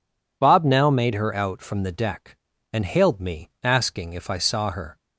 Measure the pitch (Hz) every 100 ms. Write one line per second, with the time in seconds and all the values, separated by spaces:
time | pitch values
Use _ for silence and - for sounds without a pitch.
0 | _ _ _ _ 135 170 151 131 147 131
1 | 120 104 107 101 98 90 - 101 95 85
2 | 110 87 - _ _ _ _ 113 92 165
3 | 190 101 90 80 - _ 123 127 - -
4 | 87 87 - 92 - 110 104 90 85 -
5 | _